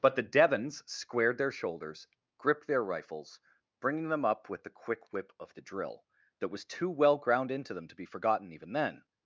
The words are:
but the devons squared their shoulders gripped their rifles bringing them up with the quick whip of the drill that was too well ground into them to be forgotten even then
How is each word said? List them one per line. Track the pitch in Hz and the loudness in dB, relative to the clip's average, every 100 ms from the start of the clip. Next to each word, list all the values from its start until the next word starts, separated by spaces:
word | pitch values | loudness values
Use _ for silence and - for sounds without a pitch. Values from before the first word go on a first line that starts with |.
but | 135 | 6
the | 131 | 4
devons | 110 135 160 120 135 - - | 4 6 6 4 -2 -8 -12
squared | - - 120 117 123 | -12 -4 2 2 2
their | 139 | -4
shoulders | - 98 82 78 - - _ _ _ | -2 -6 -6 -10 -12 -18 _ _ _
gripped | 147 151 | 0 0
their | - 131 | 0 0
rifles | 101 82 - 78 73 - _ _ _ _ | 0 -4 -6 -12 -12 -20 _ _ _ _
bringing | 131 156 160 | -4 -2 -2
them | 156 | 0
up | 117 110 - | 2 0 -4
with | 92 | -10
the | - | -10
quick | - - 113 - | -14 -6 -6 -4
whip | 98 92 _ | -8 -8 _
of | 82 | -18
the | - | -16
drill | - 98 76 57 _ _ _ _ | -10 -6 -6 -8 _ _ _ _
that | 95 | -6
was | 98 | -6
too | - - 180 | -10 -4 -4
well | 151 147 147 | 4 4 4
ground | 131 123 131 | 2 2 2
into | 135 - | -6 -6
them | 92 80 | -10 -10
to | |
be | - | -14
forgotten | 87 98 110 107 95 | -12 -2 0 0 -2
even | 76 82 | -16 -6
then | 135 131 71 _ _ | -2 -2 -4 _ _